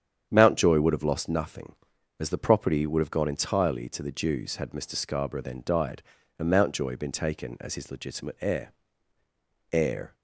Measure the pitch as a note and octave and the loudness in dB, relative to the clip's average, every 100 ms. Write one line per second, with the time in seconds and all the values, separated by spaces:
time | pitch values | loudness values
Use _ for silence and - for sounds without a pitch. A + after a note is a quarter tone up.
0 | _ _ _ G#2+ A2 - F2+ D#2 D#2 D2+ | _ _ _ 8 8 8 4 6 4 2
1 | D2+ D2 - E2 D#2 - - _ _ _ | -2 -2 -2 -4 -4 -12 -18 _ _ _
2 | _ _ D#2+ E2+ - A2 - D2+ D2+ D#2+ | _ _ -6 -4 4 4 4 0 2 0
3 | D2+ E2 D2+ C#2+ - G2 F2 B1 A#1+ - | 0 0 -2 -2 -2 0 0 -2 -8 -8
4 | C#2+ C#2 E2 C#2 G1+ - C#2+ D2+ - - | -8 -4 -2 -2 -4 -8 -8 -8 -10 -10
5 | - C#2+ C#2 C#2 C2 B1+ - E2+ C#2 - | -6 -4 -4 -6 -8 -8 0 0 0 -6
6 | _ _ _ - E2 F#2+ E2 - C2+ B1+ | _ _ _ -6 2 4 2 0 -6 -4
7 | C#2+ - D#2+ D2+ B1+ A#1+ - - - C2+ | -8 -4 -4 -4 -10 -10 -10 -10 -10 -10
8 | B1+ - C#2+ - G2 D#2+ A#1 _ _ _ | -10 -10 -12 -6 -4 -4 -6 _ _ _
9 | _ _ _ _ _ _ _ E2 D2 G#1 | _ _ _ _ _ _ _ 0 0 -2
10 | G1+ _ | -10 _